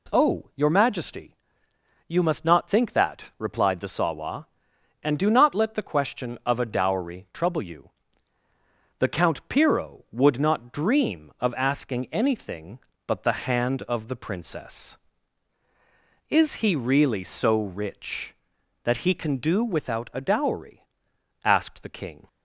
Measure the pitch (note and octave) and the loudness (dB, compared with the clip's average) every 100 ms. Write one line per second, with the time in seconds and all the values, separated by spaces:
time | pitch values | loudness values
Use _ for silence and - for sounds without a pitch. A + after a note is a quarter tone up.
0 | - A3+ D4 G#2 - - D3+ F3 A#3+ G3 | 2 2 4 0 -6 0 2 4 4 0
1 | - F2+ D#2 _ _ _ _ _ _ _ | -8 -10 -16 _ _ _ _ _ _ _
2 | _ E3+ E3 D3 E3 F3 - G#3+ A#3+ A#2+ | _ 0 2 0 4 4 4 2 2 2
3 | E2 C#2+ - _ A2 A2+ G2+ F2+ F#2+ - | 2 -2 -20 _ -6 2 2 2 -6 -2
4 | F2 D2+ D#2 A2+ D#3 _ _ _ _ _ | -2 -2 -6 -8 -12 _ _ _ _ _
5 | D#3 D3 G3+ A#3 C#4+ F#3 A3 - - D3 | -4 0 4 4 4 2 -2 -2 -2 -2
6 | C#3 - B2 A#2+ A#2+ A#2+ A#2+ G#2 F#2 F#2+ | -2 -6 -10 -6 -2 0 0 0 0 0
7 | E2+ F2+ - - F3 E3+ F#2 D#2 A#1+ _ | -4 -12 -14 -4 -2 -2 -8 -12 -18 _
8 | _ _ _ _ _ _ _ _ _ _ | _ _ _ _ _ _ _ _ _ _
9 | C3 - E3+ D3 _ C#4 D#4 A2+ D2+ C#2 | -2 2 0 0 _ 2 2 2 -2 -14
10 | _ A#2 C#3+ B2 D3+ D#3 A#2+ - E3+ C#4+ | _ 2 2 4 0 -2 -6 -4 0 0
11 | F3+ E2 D2+ _ B2 B2 C3+ C#3+ - B2 | 0 -4 -12 _ -2 0 -2 -2 -4 -6
12 | B2+ E3+ C4+ B3+ - E2+ E2 A#2 _ _ | -4 -2 0 -2 -6 -10 -12 -18 _ _
13 | - A2 A#2+ - - B2 B2 C3 B2 A#2+ | -6 -2 -2 -2 -2 0 0 -4 -4 -6
14 | A2 B2 - F#2 E2 E2 D2 - - - | -6 -10 -6 -8 -8 -12 -12 -16 -18 -20
15 | _ _ _ _ _ _ _ _ _ _ | _ _ _ _ _ _ _ _ _ _
16 | _ _ _ D4+ D#4 - G#3+ D#3+ A#2+ C#3 | _ _ _ 2 2 0 0 0 2 4
17 | D3 G#2 F2+ - A#2 A2 G#2 F2+ G#2 - | 4 0 -4 0 2 2 0 -4 -6 -8
18 | - - - _ _ _ _ _ - A#2+ | -12 -10 -12 _ _ _ _ _ -2 0
19 | F3+ F3+ D#3 C3+ D3+ F#3+ A#3+ E3+ - A2+ | 0 0 -2 0 0 0 0 -2 -2 -6
20 | A#2+ C3 C3+ A3 D4 F#2 C#2 - _ _ | -4 -6 0 0 0 -4 -8 -20 _ _
21 | _ _ _ _ A2 G2 - - - - | _ _ _ _ 4 4 2 -12 -14 -10
22 | F#2 D2+ - _ | -10 -10 -20 _